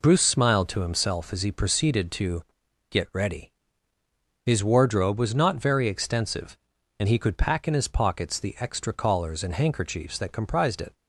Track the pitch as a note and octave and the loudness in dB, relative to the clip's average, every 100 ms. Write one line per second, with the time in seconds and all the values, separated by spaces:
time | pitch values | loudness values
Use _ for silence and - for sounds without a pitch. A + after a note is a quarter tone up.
0 | D3+ F#3 - - A#2+ G#2 F2+ G#2 F2 E2+ | 6 4 4 4 4 4 2 -2 -2 -2
1 | G#2 F2 - F#2 G2+ - G#2 - D#3 A2+ | -2 -4 -6 -4 -4 -2 -2 0 2 0
2 | E2+ - F#2+ E2+ - _ _ _ _ G2+ | -2 -4 -4 -4 -8 _ _ _ _ -2
3 | - F#2 - C#2+ - _ _ _ _ _ | -2 -4 -4 -4 -14 _ _ _ _ _
4 | _ _ _ _ - A2+ G2+ A#2+ C3 G#2 | _ _ _ _ 0 0 4 4 4 4
5 | F#2+ G#2 A#2 B2 F3 D3+ C#3+ C#3 A#2 F#2+ | 2 0 0 2 2 2 0 2 0 -2
6 | - A#2 G#2+ - - - _ _ _ _ | -2 -2 -2 -6 -10 -20 _ _ _ _
7 | G2+ A#2 A2+ - - D#3 - D3+ - - | 2 4 2 2 2 2 0 0 0 0
8 | G#2 - D#2+ - G2+ - B2 - - - | 0 0 -6 -4 -6 -6 -8 -6 -6 -2
9 | A2+ F#2 E2 D#2+ F#2 E2 D#3 C#3+ F2+ E2+ | 0 0 -2 -6 -4 0 0 0 -4 -6
10 | - - G2 - A2 E3 D#3+ G2 - _ | -8 -8 -6 -4 -2 0 0 -2 -10 _